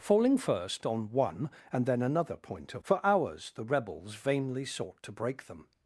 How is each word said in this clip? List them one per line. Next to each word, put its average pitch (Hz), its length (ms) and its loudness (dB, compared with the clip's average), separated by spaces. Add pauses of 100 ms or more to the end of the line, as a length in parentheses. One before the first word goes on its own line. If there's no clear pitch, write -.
Falling 247 380 6
first 95 440 -2
on 113 280 -2
one 113 400 0 (200)
and 127 140 0
then 123 160 2
another 147 340 0
point - 380 -10
of - 100 -10
for - 200 2
hours 151 460 2
the - 140 -10
rebels 107 500 -2
vainly 135 500 0
sought - 380 -8
to - 80 -14
break 117 380 -6
them. 80 200 -16 (180)